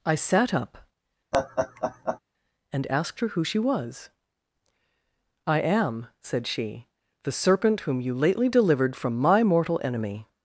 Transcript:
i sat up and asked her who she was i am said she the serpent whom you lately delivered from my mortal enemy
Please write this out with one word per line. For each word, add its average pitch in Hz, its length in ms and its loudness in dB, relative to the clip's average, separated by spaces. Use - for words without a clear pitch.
i 160 120 2
sat 190 360 0
up - 360 -4
and 139 160 -4
asked 151 320 -4
her 226 100 -2
who 165 160 -2
she 208 160 -2
was 208 520 -4
i 156 140 2
am 147 480 0
said 117 260 -4
she 113 400 -6
the 135 100 -4
serpent 196 480 2
whom 131 200 -2
you 123 140 -4
lately 180 320 2
delivered 160 480 4
from 117 220 -2
my 175 260 4
mortal 170 400 2
enemy 110 460 -4